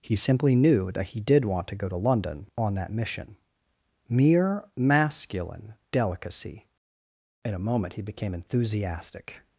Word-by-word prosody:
He 110 Hz, -, -2 dB
simply 130 Hz, +5 st, +4 dB
knew 125 Hz, -8 st, +5 dB
that 95 Hz, 0 st, -5 dB
he 105 Hz, +4 st, -9 dB
did 140 Hz, +5 st, +4 dB
want 95 Hz, -2 st, -3 dB
to -, -, -8 dB
go 100 Hz, 0 st, -5 dB
to 90 Hz, -, -7 dB
London 100 Hz, -, -1 dB
on 110 Hz, -3 st, -1 dB
that 95 Hz, -2 st, -6 dB
mission. 110 Hz, -1 st, -6 dB, 0.7 s
Mere 175 Hz, -, +4 dB
masculine 130 Hz, -, +1 dB, 0.2 s
delicacy. -, -, -2 dB, 0.8 s
In 115 Hz, -4 st, -4 dB
a 90 Hz, -, -6 dB
moment 105 Hz, -4 st, -2 dB
he 110 Hz, -, -9 dB
became 105 Hz, -1 st, -7 dB
enthusiastic. 100 Hz, -2 st, -3 dB
110 Hz, 145 wpm, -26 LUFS, 95-130 Hz, 0.8 s, knew